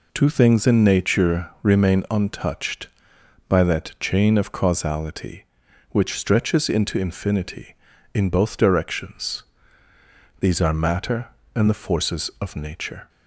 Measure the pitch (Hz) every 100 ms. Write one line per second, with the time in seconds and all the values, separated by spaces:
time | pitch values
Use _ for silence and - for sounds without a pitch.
0 | _ - 147 - 120 113 131 117 104 95
1 | 92 - 87 87 87 _ 104 101 98 95
2 | - 107 101 - 85 71 - - - _
3 | _ _ _ _ _ 92 90 80 - -
4 | - 95 104 110 95 - 92 85 78 76
5 | 78 - 57 - _ _ _ _ _ 104
6 | 95 - - 107 - 156 - 107 104 104
7 | 92 - 101 101 90 - - _ _ _
8 | _ 110 98 90 104 - 104 87 - -
9 | - - - - _ _ _ _ _ _
10 | _ _ _ _ 98 85 82 80 80 90
11 | - 117 120 _ _ 117 107 107 - 82
12 | - 82 - _ 98 78 76 78 - -
13 | - _